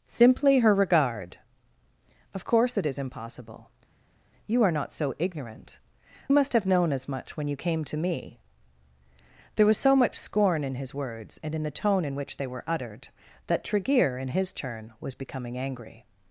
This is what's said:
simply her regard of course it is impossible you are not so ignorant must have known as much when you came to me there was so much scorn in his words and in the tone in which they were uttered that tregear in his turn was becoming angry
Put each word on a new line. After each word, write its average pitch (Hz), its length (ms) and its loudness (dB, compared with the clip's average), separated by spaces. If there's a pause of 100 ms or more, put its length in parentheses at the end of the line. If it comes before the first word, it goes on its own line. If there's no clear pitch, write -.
simply 262 520 6
her 226 140 6
regard 135 640 2 (960)
of 180 100 -6
course 240 320 2
it 165 120 0
is 135 100 -2
impossible 117 720 -8 (800)
you 233 160 4
are 180 80 4
not 147 200 -2
so 143 240 -2
ignorant 151 640 -6 (540)
must - 220 4
have 220 120 2
known 180 260 4
as 135 160 -4
much - 280 -8
when 147 100 -4
you 143 100 -2
came 160 280 -2
to 151 120 -4
me 156 440 -4 (1120)
there 208 120 4
was 214 120 4
so 269 160 4
much 262 240 2
scorn 180 460 0
in 135 100 -4
his 127 200 -6
words 120 500 -6
and 151 100 -4
in 156 80 -2
the 151 80 -2
tone 196 340 0
in 139 120 -4
which 139 200 -6
they 135 120 -4
were 127 180 -8
uttered 123 440 -6 (360)
that - 180 0
tregear 190 540 2
in 131 100 -4
his 180 240 0
turn 113 480 -8
was 135 140 -6
becoming 123 420 -8
angry 127 480 -8 (260)